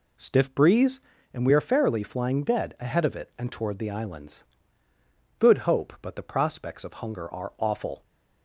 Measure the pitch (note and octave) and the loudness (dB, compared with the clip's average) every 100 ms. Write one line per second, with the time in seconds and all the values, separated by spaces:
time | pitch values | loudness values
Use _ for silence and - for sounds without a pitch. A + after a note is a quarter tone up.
0 | _ _ - B2+ C3+ - D#3 A3+ C4 C4 | _ _ 0 2 2 4 6 6 4 0
1 | _ _ _ B2 B2 D3 - C4+ A3+ A2+ | _ _ _ -2 4 4 4 2 2 0
2 | G#2 B2+ B2 C#3 D3 A#3 - - B2 D3+ | -4 -4 -2 0 0 -2 -4 -8 -4 0
3 | D#3+ E2+ D2+ - A#2+ - G#2+ G2+ G#2+ G2+ | 0 -4 -12 -8 -8 -4 -6 -4 -4 -4
4 | A2 D#2 C#2+ - _ _ _ _ _ _ | -6 -8 -14 -18 _ _ _ _ _ _
5 | _ _ _ _ A#3 D3+ F3 B2+ D2+ - | _ _ _ _ 6 6 4 0 -2 -10
6 | - - - C3 D3+ - - - - - | -10 -10 -6 -2 -2 -4 -12 -10 -14 -10
7 | A2 G2 E2+ F#2 F#2 - A2 G#2 E2 - | -10 -8 -10 -8 -10 -4 -2 -2 -6 -8
8 | _ _ _ _ | _ _ _ _